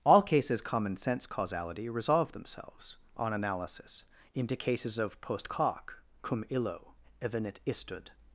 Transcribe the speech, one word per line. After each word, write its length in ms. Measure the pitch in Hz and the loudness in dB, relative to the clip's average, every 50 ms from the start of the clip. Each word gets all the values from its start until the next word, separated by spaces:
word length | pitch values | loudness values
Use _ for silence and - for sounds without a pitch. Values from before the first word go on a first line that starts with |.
| _ | _
All 200 | 139 170 202 196 | 10 10 10 10
cases 380 | - 160 147 - - 123 110 | 6 4 4 4 4 0 -2
common 360 | - - - 117 107 98 95 | 0 -2 -2 0 0 0 -2
sense 300 | - - 131 123 127 - | -2 0 0 0 0 -2
causality 600 | - - - 98 92 92 87 85 85 85 - 110 | -6 -4 -4 -4 -2 -2 -4 -4 -6 -6 -6 -6
resolve 460 | 117 117 117 110 - 151 170 160 - | -4 -4 -2 4 4 4 4 4 0
themselves, 640 | - 92 - - - - - - - - - - - - - - - - | -4 -10 -10 -10 -10 -10 -12 -16 -16 -12 -12 -12 -12 -12 -20 -16 -6 -4
on 160 | 117 113 107 | -2 0 0
analysis, 720 | 104 104 101 95 90 90 85 - - - - - - - _ - - - - _ | 0 0 -2 -2 -2 -4 -6 -6 -8 -8 -10 -10 -10 -12 _ -20 -20 -20 -8 _
into 220 | 131 123 110 131 | -4 -2 -2 -2
cases 400 | - - 127 123 113 - 120 107 | -2 0 0 0 0 -2 -4 -2
of 240 | 113 110 98 - - | -2 -2 -2 -4 -10
post 260 | - - 110 101 - - | -6 -6 -6 -6 -4 -6
hoc, 500 | - - 156 123 - - - - - - _ _ - - | -2 0 0 0 0 -2 -12 -16 -18 -18 _ _ -20 -12
cum 200 | - - 170 170 - - | -4 -2 -2 -2 -2 -2
illo, 460 | 131 127 120 101 85 82 - - - - - - - - | -2 0 0 0 -4 -6 -12 -20 -20 -20 -20 -20 -14 -8
evenit 380 | - 113 110 113 110 101 - - - | -6 -4 -2 -2 -4 -4 -8 -6 -4
istud. 420 | 139 117 - - - 95 85 - - - - - - | -4 -2 -2 -4 -6 -10 -12 -12 -18 -20 -20 -20 -20